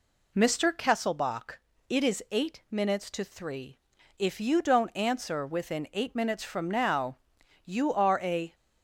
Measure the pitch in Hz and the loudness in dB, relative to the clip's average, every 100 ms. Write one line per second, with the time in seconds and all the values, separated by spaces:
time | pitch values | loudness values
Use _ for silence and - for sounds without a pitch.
0 | _ _ _ 196 240 - 339 330 269 220 | _ _ _ 2 2 4 0 2 2 2
1 | 202 151 135 117 - - _ _ _ 254 | 0 -2 -2 -2 -10 -20 _ _ _ 0
2 | 262 196 - 214 320 - _ 208 208 202 | 2 0 -4 -2 -2 -6 _ -2 0 -2
3 | - - 196 - 165 135 127 - _ _ | -4 -10 -10 -8 -8 -8 -12 -20 _ _
4 | _ _ 190 - 214 330 320 247 226 - | _ _ -2 0 2 2 6 4 4 -2
5 | 220 247 - 156 139 165 - 156 151 190 | -2 -2 -2 -4 -2 -4 -4 -6 -4 -4
6 | 247 233 226 214 - 190 170 214 240 147 | -4 -2 -2 -4 -6 -6 -2 0 0 0
7 | 127 135 _ _ _ _ - 202 294 - | -2 -8 _ _ _ _ -6 -2 0 4
8 | 196 190 180 170 165 _ _ _ | 4 4 0 -2 -4 _ _ _